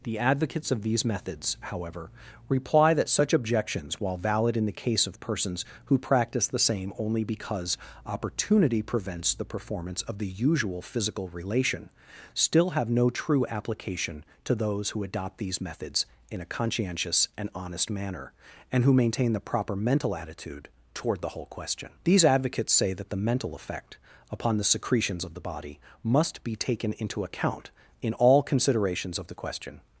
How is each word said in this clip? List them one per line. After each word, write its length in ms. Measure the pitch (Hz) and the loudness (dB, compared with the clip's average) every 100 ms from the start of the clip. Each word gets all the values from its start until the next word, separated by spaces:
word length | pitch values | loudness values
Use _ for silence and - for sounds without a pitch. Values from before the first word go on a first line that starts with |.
The 140 | - 110 | -4 2
advocates 540 | 120 139 151 160 - | 4 4 0 -2 -2
of 100 | 117 | -2
these 240 | 107 110 | 2 0
methods, 520 | 117 101 - 80 - - | 0 -2 -4 -6 -6 -6
however, 500 | - 95 85 85 67 - - - - | -6 -6 -6 -8 -12 -16 -20 -20 -2
reply 460 | 135 131 156 156 | 0 4 6 6
that 140 | 151 - | 4 2
such 240 | - 143 | 2 4
objections 680 | 156 110 113 - 98 73 - | 4 4 2 2 -6 -6 -4
while 160 | 98 90 | -2 -2
valid 400 | 107 107 117 113 | 0 2 2 2
in 80 | |
the 60 | 107 | 0
case 340 | - 123 110 | -2 -2 0
of 140 | - - | 0 -4
persons 440 | - 104 98 87 - - | -6 -4 -4 -6 -10 -14
who 140 | - 131 | 2 2
practice 480 | - 131 117 120 - | 4 2 4 -2 -2
the 100 | 120 | 0
same 340 | - 104 95 - | 0 0 -4 -4
only 260 | 107 113 | -2 -2
because 540 | 107 107 - 101 87 - - - | -2 -4 -4 -4 -2 -6 -8 -14
opportunity 800 | - 104 101 - - 208 147 113 | -8 -4 -4 -4 4 6 6 4
prevents 540 | 107 117 95 87 - | 0 -2 -2 -2 -2
the 100 | - | -2
performance 560 | - 98 - 101 87 92 | -6 -6 -6 -6 -4 -6
of 140 | - 104 | -6 -6
the 100 | 101 | -6
usual 540 | 92 131 160 107 90 | 0 2 2 0 -4
physical 460 | - 120 107 - 92 | -6 -4 -2 -4 -8
relation, 640 | 87 92 120 127 - - _ - - - | -8 -2 0 0 -2 -10 _ -20 -20 -12
still 380 | - - 160 180 | -2 4 4 4
have 180 | 151 117 | 0 2
no 220 | 120 123 | 4 4
true 340 | 123 - 147 | 2 0 2
application 800 | 123 110 110 110 - 90 - 76 - _ | 2 -2 -4 -6 -4 -4 -6 -8 -16 _
to 120 | - | -2
those 340 | 113 107 101 101 | 0 2 0 -2
who 140 | 110 | -4
adopt 340 | 95 101 95 - | -4 -4 -6 -6
these 240 | 98 90 | -6 -4
methods 460 | 87 80 78 - - - - | -6 -8 -6 -4 -6 -10 -12
in 100 | 101 | -10
a 60 | 82 | -8
conscientious 800 | - 117 - 95 85 90 - - - | -2 -2 0 -4 -4 -2 0 -2 -4
and 140 | 101 | -8
honest 380 | 92 90 87 - | -6 -8 -6 -4
manner, 420 | 101 98 85 65 _ - - - | -4 -4 -8 -12 _ -20 -20 -2
and 120 | 127 | 2
who 100 | 123 | 4
maintain 400 | 131 120 - 123 | 6 4 2 0
THE 60 | 107 | 0
PROPER 360 | - 113 107 | -2 -4 -2
MENTAL 400 | 98 113 143 120 | -2 0 2 0
ATTITUDE 520 | 85 80 80 80 71 - _ _ | -4 -8 -12 -10 -12 -14 _ _
toward 260 | - 120 95 | -6 -2 -2
the 80 | 87 | -4
whole 160 | 85 | -8
question. 460 | 73 - 85 - - - | -10 -10 -8 -8 -10 -4
These 200 | - 190 | 4 6
advocates 480 | 165 131 131 - 110 | 8 6 2 -2 2
say 200 | - 104 | 2 2
that 180 | 92 95 | -2 -4
the 60 | 95 | -2
MENTAL 380 | 107 123 82 | 0 0 -2
EFFECT 440 | 73 - 73 _ - - - _ | -8 -8 -8 _ -20 -20 -20 _
upon 260 | - 117 107 | -4 0 0
the 60 | |
secretions 600 | 101 110 - 120 104 90 | 0 -2 2 0 0 -4
of 120 | 85 | -8
the 60 | 82 | -8
body 380 | 92 78 76 73 - - | -8 -8 -10 -14 -20 -6
must 400 | 113 135 165 - | 2 2 2 -4
be 120 | - | -8
taken 380 | 110 - 117 107 | -4 -2 0 -2
into 300 | - 107 - | -2 -4 -4
account 460 | 92 - - 73 - _ - _ | -6 -2 -2 -2 -12 _ -20 _
in 140 | 117 | -6
all 260 | - 123 139 | 4 6 6
considerations 800 | 139 135 - 113 101 90 92 85 | 4 2 2 2 0 -2 -4 -8
of 80 | 87 | -8
the 80 | |
question. 460 | - 78 - - 71 _ _ | -8 -8 -8 -12 -14 _ _